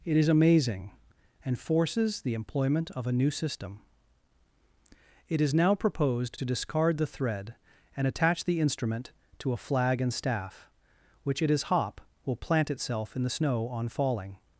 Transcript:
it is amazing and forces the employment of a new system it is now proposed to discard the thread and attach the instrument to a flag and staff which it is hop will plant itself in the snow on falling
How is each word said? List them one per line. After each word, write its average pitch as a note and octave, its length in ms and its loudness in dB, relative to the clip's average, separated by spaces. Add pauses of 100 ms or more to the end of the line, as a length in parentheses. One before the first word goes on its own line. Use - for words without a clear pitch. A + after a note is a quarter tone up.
it D#3 140 2
is D#3 100 6
amazing D#3 640 4 (540)
and B2+ 140 0
forces E3+ 600 0
the A#2+ 120 -4
employment C#3 580 -2
of A#2+ 140 -8
a B2 60 -2
new B2+ 180 2
system G#2 520 -6 (1500)
it D#3 120 0
is C#3+ 120 2
now E3+ 220 4
proposed B2+ 640 -2
to C3 80 -4
discard D#3 520 0
the D#3 80 0
thread A2 500 -6 (400)
and C3+ 100 0
attach E3 380 0
the E3+ 160 0
instrument B2+ 520 -2 (280)
to C3 120 -2
a A#2 60 -2
flag B2+ 420 0
and B2+ 140 0
staff G#2 560 -6 (540)
which C#3 180 -2
it D3+ 80 2
is D3 140 2
hop A#2+ 360 0 (260)
will B2+ 100 -2
plant D#3 340 0
itself A#2 460 -6
in C3 80 -2
the B2+ 60 -2
snow B2 400 -2
on A#2 200 -4
falling G#2+ 480 -4 (240)